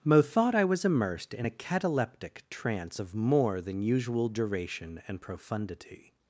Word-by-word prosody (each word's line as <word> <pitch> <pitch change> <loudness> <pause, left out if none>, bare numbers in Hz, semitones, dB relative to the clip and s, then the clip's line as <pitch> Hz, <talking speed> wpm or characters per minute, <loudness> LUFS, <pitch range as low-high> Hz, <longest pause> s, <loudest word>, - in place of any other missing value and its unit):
Methought 155 +11 +6
I 205 -2 +6
was 185 -1 +1
immersed 110 - +1
in 120 -1 -4
a 115 - 0
cataleptic 175 - -3
trance 95 -5 -5
of 100 -2 -8
more 110 -4 +3
than 95 +2 -5
usual 120 +1 +1
duration 90 -7 -4
and 95 -4 -8
profundity. 100 0 -9
115 Hz, 145 wpm, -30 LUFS, 95-145 Hz, -, Methought